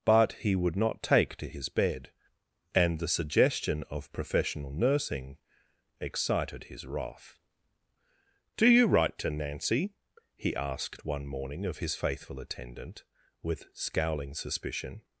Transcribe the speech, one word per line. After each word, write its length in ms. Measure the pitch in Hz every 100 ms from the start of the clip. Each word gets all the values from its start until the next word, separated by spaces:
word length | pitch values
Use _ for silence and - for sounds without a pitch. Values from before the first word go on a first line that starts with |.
But 300 | - 113 113
he 220 | - 104
would 200 | 95 87
not 280 | 90 110 -
take 320 | - 131 80 -
to 100 | 73
his 220 | 73 67
bed, 400 | - 95 67 - _ _ _ _ _ _
and 260 | 95 87 80
the 80 | 82
suggestion 760 | - 73 110 135 - - 76 -
of 220 | 73 -
professional 600 | - 76 85 - 76 69
nursing 680 | 71 123 147 - 69 65 69 _ _ _ _ _ _
excited 680 | 73 - - 98 71 62
his 200 | - 65
wrath. 520 | 65 73 60 - - _ _ _ _ _ _ _ _ _ _ _ _ -
'Do 120 | 233
you 180 | 240 226
write 300 | 98 80 -
to 100 | 82
Nancy?' 640 | 76 73 73 - 123 196 _ _ _ _
he 200 | _ -
asked 500 | - 69 65 - -
one 220 | 80 71 69
morning 380 | 67 67 76
of 120 | 98 82
his 180 | 80
faithful 440 | - 78 67 - 67
attendant, 640 | 64 - 62 60 65 - _ _ _ _
with 220 | 82 80 -
scowling 600 | - - - 80 78 69
suspicion. 680 | 71 - - 69 - 67 65 _ _